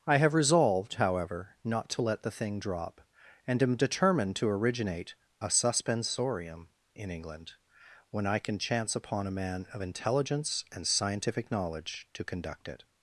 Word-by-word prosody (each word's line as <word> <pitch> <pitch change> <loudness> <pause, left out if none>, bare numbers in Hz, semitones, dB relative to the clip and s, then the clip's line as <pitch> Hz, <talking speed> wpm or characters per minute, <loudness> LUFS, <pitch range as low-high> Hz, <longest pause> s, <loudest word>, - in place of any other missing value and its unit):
I 145 -2 +7
have 155 +1 +6
resolved, 155 - +5
however, 90 -3 -1
not 115 -1 -2
to - - -1
let 110 -3 -1
the 115 - -3
thing 105 -2 -5
drop, 90 -4 -6 0.4
and 125 0 0
am 125 -2 +5
determined 135 - +3
to 115 - +1
originate 105 -4 -1 0.2
a - - -4
Suspensorium 115 -7 +1 0.3
in 100 -4 -9
England, 80 -1 -11 0.6
when 105 -1 -3
I 100 +2 +2
can 105 0 -4
chance 110 +1 0
upon 100 -2 -3
a - - -5
man 95 -1 -5
of 100 - -7
intelligence 140 - -1
and - - -5
scientific 105 +4 +1
knowledge 85 -8 -4
to - - -7
conduct 90 -2 -8
it. - - -13
105 Hz, 155 wpm, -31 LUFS, 95-120 Hz, 0.6 s, I